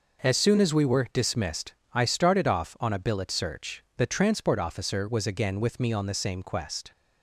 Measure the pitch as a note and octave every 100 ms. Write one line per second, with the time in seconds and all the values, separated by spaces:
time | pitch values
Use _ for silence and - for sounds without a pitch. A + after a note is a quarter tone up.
0 | _ _ C3 B2+ G3+ G3+ E3+ D3+ C#3+ C3
1 | B2 - A#2+ A#2+ F#2 - - _ _ A#2+
2 | A#2+ - F3 G3 C#3 F#2 E2+ - A#2 G2
3 | A#2 G2+ F#2 - F2 C2+ - - _ -
4 | B2 - G3+ G#3+ - A2 E2+ - - G2+
5 | G#2 A#2 G#2+ F#2+ G2+ G2 A#2 - A#2+ G#2+
6 | G2+ F#2+ G#2 F#2 - F#2+ D2+ - - _
7 | _ _